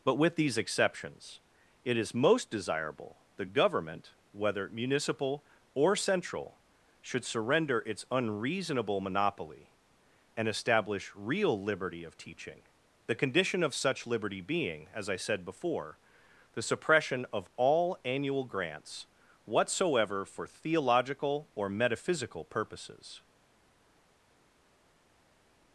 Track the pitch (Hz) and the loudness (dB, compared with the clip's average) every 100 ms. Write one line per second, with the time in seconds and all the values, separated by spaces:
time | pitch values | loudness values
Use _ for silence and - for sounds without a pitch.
0 | - 131 165 165 151 110 95 - 107 - | 2 4 4 4 2 0 -2 2 2 2
1 | 73 - - - _ _ _ _ 127 117 | -12 -14 -20 -20 _ _ _ _ 0 0
2 | 101 117 151 247 - 107 90 80 78 76 | 0 4 6 6 2 -4 -2 -2 -2 -8
3 | - - _ - 95 113 190 131 80 82 | -16 -18 _ -10 -2 2 2 2 -4 -10
4 | - _ _ 101 104 98 90 113 127 143 | -16 _ _ -2 0 0 -6 -4 0 0
5 | - - 135 143 _ - _ 131 160 202 | -2 -2 -4 -4 _ -20 _ 2 4 4
6 | - 185 - 80 69 - _ _ _ _ | 2 0 -2 -8 -8 -14 _ _ _ _
7 | - 127 - 117 110 160 151 117 113 101 | -4 -4 -2 -4 2 2 2 0 -2 -8
8 | - 127 117 104 123 185 165 131 104 98 | -2 0 0 -2 -2 -4 -2 -2 0 -2
9 | 98 95 101 - 80 65 71 _ _ _ | 0 2 0 0 -14 -14 -20 _ _ _
10 | _ _ _ - 110 101 - 113 101 98 | _ _ _ -4 -2 -2 2 2 2 -6
11 | - 98 104 185 196 107 101 95 92 85 | -6 -10 -4 0 0 0 -2 -2 -4 -6
12 | 80 - - - - 69 _ _ _ _ | -14 -14 -18 -14 -16 -18 _ _ _ _
13 | - 117 139 143 190 185 156 - 135 127 | -6 -2 2 2 2 0 0 0 -2 -2
14 | 120 117 104 98 87 170 101 78 78 113 | -2 -2 -2 -6 -4 -4 -2 -6 -10 -8
15 | 98 92 - 101 90 - 175 113 78 - | -4 -4 -2 -2 -4 -6 -4 -4 -6 -14
16 | _ - - - _ - - 131 - 156 | _ -20 -20 -20 _ -8 -2 -2 4 4
17 | - 131 123 107 95 - 127 160 175 185 | 4 -4 -2 -6 -6 2 4 4 2 -2
18 | 123 131 139 139 123 98 85 76 - - | -4 -2 0 -2 -2 -4 -4 -6 -14 -16
19 | - _ _ _ - 127 202 - 185 127 | -16 _ _ _ 0 2 2 2 4 4
20 | 101 98 98 - 82 - 156 160 127 123 | 4 0 -6 -8 -10 -8 0 2 6 4
21 | 127 139 143 143 156 - 101 101 120 113 | 4 -2 -2 -2 -4 -4 -2 2 2 2
22 | - 175 117 85 78 113 107 - - - | -2 -2 -4 -8 -6 -4 -4 -8 -16 -18
23 | - - _ _ _ _ _ _ _ _ | -18 -20 _ _ _ _ _ _ _ _
24 | _ _ _ _ _ _ _ _ _ _ | _ _ _ _ _ _ _ _ _ _
25 | _ _ _ _ _ _ _ | _ _ _ _ _ _ _